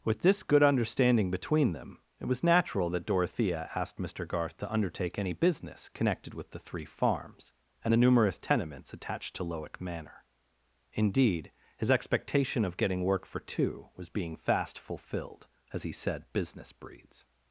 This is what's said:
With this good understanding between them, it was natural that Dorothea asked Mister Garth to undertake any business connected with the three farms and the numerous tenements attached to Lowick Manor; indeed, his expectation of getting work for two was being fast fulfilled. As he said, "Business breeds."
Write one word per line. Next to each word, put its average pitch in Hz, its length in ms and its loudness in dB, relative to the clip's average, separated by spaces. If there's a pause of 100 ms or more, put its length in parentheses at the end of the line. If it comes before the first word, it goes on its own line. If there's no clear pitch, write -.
With 110 180 0
this 190 200 4
good 143 220 6
understanding 123 640 4
between 123 440 2
them, - 280 -10 (180)
it 143 60 -6
was 123 180 0
natural 170 460 2
that 87 160 -2
Dorothea 90 720 0
asked 90 240 -4
Mister 90 260 -4
Garth 82 320 -4
to 98 160 -6
undertake 98 460 -2
any 92 140 -2
business - 560 -2
connected - 440 -2
with 82 180 -10
the - 80 -12
three - 260 -8
farms - 680 -4 (300)
and 104 100 2
the 113 60 6
numerous 120 420 4
tenements 82 540 -4
attached - 420 -8
to - 80 -6
Lowick 82 380 -6
Manor; 85 420 -8 (680)
indeed, 107 580 2 (260)
his 110 140 0
expectation 131 720 0
of 90 140 -2
getting 92 260 0
work 95 220 2
for - 160 -10
two 82 560 -4
was 90 140 -12
being 82 260 -4
fast 95 420 -2
fulfilled. - 680 -8 (260)
As 92 80 -4
he 80 120 -6
said, - 380 -6
"Business - 420 -6
breeds." - 520 -18 (260)